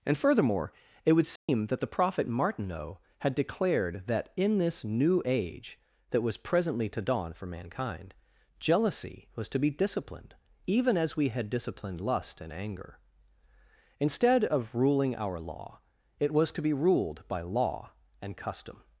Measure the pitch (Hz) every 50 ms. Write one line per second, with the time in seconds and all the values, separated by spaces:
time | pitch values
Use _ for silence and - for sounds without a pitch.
0 | _ - 147 - - 277 294 233 160 113 101 90 80 - _ - _ _ _ -
1 | _ 160 160 165 156 - - - _ - 135 110 107 104 131 127 - - - -
2 | 180 185 - - 147 123 117 123 151 202 - - 104 92 85 80 76 80 - -
3 | _ _ _ _ - 139 127 147 135 - - - 185 185 165 120 95 87 87 95
4 | 92 98 117 101 - - _ - 190 208 220 196 175 170 - - - 107 107 117
5 | 139 165 185 180 - 123 131 123 95 85 65 - - - - _ _ _ _ _
6 | _ _ - 120 113 117 107 - _ - - 175 175 170 120 120 113 101 - 113
7 | 98 127 127 110 87 82 82 - - 90 85 85 87 87 - - 131 120 90 82
8 | 90 98 - - _ _ _ _ _ _ _ _ - 156 165 202 226 202 - -
9 | - - - - - _ _ - 110 - - 127 139 147 143 - 185 202 - 196
10 | - - - - - - - _ _ _ _ _ _ - 196 240 240 254 214 170
11 | 160 156 - 160 147 131 107 131 110 104 123 120 - 120 101 - - 98 92 82
12 | 92 123 127 107 - - - - 82 82 76 87 101 107 98 - - - - _
13 | _ _ _ _ _ _ _ _ _ _ _ - - _ _ _ _ _ _ _
14 | 143 147 - - 240 240 254 254 214 - 156 135 117 113 - 120 131 139 143 139
15 | 139 131 120 - 107 98 90 82 80 80 76 - - - - - _ _ _ _
16 | _ _ _ _ 143 147 151 151 160 151 - - 147 156 151 135 151 180 185 139
17 | 98 80 76 - - - 98 87 85 87 98 120 127 90 - - - - _ _
18 | _ _ _ _ 101 98 101 - - 107 - - - - - - - _ _ _